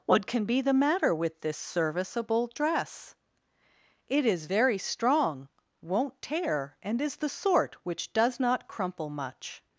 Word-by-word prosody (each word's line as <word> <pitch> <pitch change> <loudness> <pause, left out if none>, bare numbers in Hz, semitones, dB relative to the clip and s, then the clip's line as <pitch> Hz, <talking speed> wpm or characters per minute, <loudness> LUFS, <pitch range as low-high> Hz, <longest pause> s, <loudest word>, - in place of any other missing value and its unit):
What 200 - +4
can 235 -3 0
be 245 +5 +2
the 270 0 +2
matter 285 - +4
with 160 0 -3
this 155 -1 -3
serviceable 225 +8 -1
dress? 305 +4 -2 0.9
It 285 +1 +2
is 175 -9 +1
very 215 +6 +3
strong 230 - +1 0.3
won't 255 +10 -2
tear, 150 - -2
and 225 +5 -2
is 295 -1 -2
the 300 - -2
sort 360 +4 +2
which 170 -2 -5
does 235 +4 +3
not 250 -1 +1
crumple 180 -6 -5
much." 140 -3 -8
225 Hz, 145 wpm, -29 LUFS, 170-270 Hz, 0.9 s, What